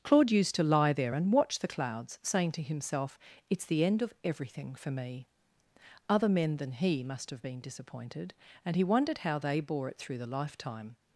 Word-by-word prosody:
Claude 290 -4 +7
used 200 -5 +4
to 170 - +3
lie 150 -1 +6
there 130 -3 -1
and 175 - +1
watch 285 +3 +5
the 185 - -3
clouds, 120 -8 -6
saying 180 -6 +1
to 160 - -5
himself, 145 -2 -4 0.3
"It's 195 - 0
the 160 -1 +2
end 210 +5 +3
of 235 -2 -3
everything 145 -5 -6
for 145 +3 -8
me." 125 -1 -7 0.8
Other 215 +1 +5
men 160 -5 +3
than 140 -3 -6
he 160 -2 +1
must 135 +1 -8
have 135 -5 -11
been 125 0 -9
disappointed, 130 +5 -11 0.3
and 175 0 -2
he 190 - +5
wondered 270 +10 +3
how 150 -3 -1
they 145 +1 0
bore 145 -3 -4
it - - -13
through 135 -3 -7
the 120 - -8
lifetime. 120 -4 -7
150 Hz, 200 wpm, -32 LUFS, 130-180 Hz, 0.8 s, Claude